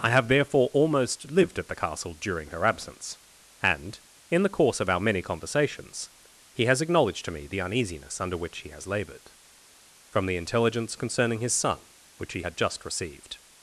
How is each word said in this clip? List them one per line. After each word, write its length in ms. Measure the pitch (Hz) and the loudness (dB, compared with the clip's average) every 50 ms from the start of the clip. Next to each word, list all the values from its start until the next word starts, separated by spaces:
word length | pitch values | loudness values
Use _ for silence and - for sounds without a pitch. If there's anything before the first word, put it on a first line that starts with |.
| - | 2
I 60 | 117 | 6
have 180 | 120 131 123 | 4 4 6
therefore 440 | 113 131 143 143 - - 143 123 - - | 6 4 4 4 4 4 4 4 4 4
almost 560 | 143 151 160 151 139 123 120 - - - 135 | 4 4 4 4 2 2 0 -2 -8 -8 0
lived 300 | 147 190 180 - - 95 | 2 2 2 2 0 -8
at 80 | 85 | -8
the 80 | - 95 | -8 -6
Castle 400 | - - 85 76 - - 90 82 | -4 -4 -4 -4 -6 -8 -10 -10
during 340 | 76 - 104 90 82 76 71 | -6 -4 -4 -4 -4 -6 -8
her 160 | 85 82 92 | -4 2 2
absence, 540 | 110 110 - - - - - - - - - - - - - - _ - - | 2 2 0 -8 -16 -14 -14 -14 -14 -14 -16 -18 -20 -20 -20 -20 _ -10 0
and, 380 | - 95 85 73 73 92 - - - - - - - - | 2 2 2 0 -4 -12 -12 -14 -18 -20 -20 -20 -4 0
in 100 | 165 180 | 2 2
the 80 | 202 196 | 2 2
course 300 | - - 151 120 104 - | 2 4 4 4 4 2
of 100 | 107 92 | 0 2
our 100 | 90 87 | 2 2
many 220 | 98 113 104 90 | 2 2 0 0
conversations, 880 | 82 - 92 82 - - - 147 147 135 - - - - - - - - - - - - - - - - | -2 -4 -6 -6 -6 -2 0 0 0 0 -2 -10 -14 -14 -12 -12 -12 -12 -16 -20 -20 -20 -20 -20 -20 -14
he 140 | - - 117 | -2 0 2
has 160 | 117 131 127 | 2 2 2
acknowledged 420 | 160 160 175 170 135 98 85 - - | 2 2 4 4 4 4 0 -4 -8
to 60 | - | -8
me 140 | 85 76 73 | -8 -8 -8
the 160 | 73 85 95 | -6 -4 -4
uneasiness 580 | 90 92 104 127 123 92 85 71 - - - - | -4 -2 0 -2 -2 -2 -6 -10 -12 -14 -8 -6
under 160 | 95 90 90 | -4 -4 -4
which 240 | 85 85 82 - - | -4 -6 -6 -8 -12
he 100 | - - | -14 -14
has 180 | 76 76 - | -16 -14 -6
laboured, 460 | 92 98 104 95 76 62 60 - - - - - - - - - - - _ _ - _ - _ - | -4 -4 -4 -4 -6 -12 -20 -20 -20 -20 -20 -20 -20 -20 -20 -20 -20 -20 _ _ -20 _ -20 _ -4
from 160 | - 104 95 | -2 -2 0
the 120 | 92 90 | 0 -2
intelligence 580 | 87 87 - - 117 117 117 110 117 113 107 - | -2 -4 0 2 2 2 2 2 0 -6 -6 -6
concerning 440 | - 135 117 - - 123 117 117 110 | -6 -6 -4 0 0 0 0 0 -2
his 140 | 120 123 - | -2 0 0
son, 260 | - - 135 87 - - - - - - - - | 0 0 0 -2 -4 -8 -20 -20 -20 -20 -20 -12
which 160 | - 92 - - | -12 -12 -8 -8
he 100 | 92 | -6
had 160 | 85 85 80 | -6 -6 -2
just 280 | - 113 92 - - - | 0 -2 -2 -2 -4 -10
received." 540 | 80 - - 95 80 69 - - - - - - - - _ | -8 -6 -6 -8 -8 -10 -16 -18 -18 -18 -18 -18 -20 -20 _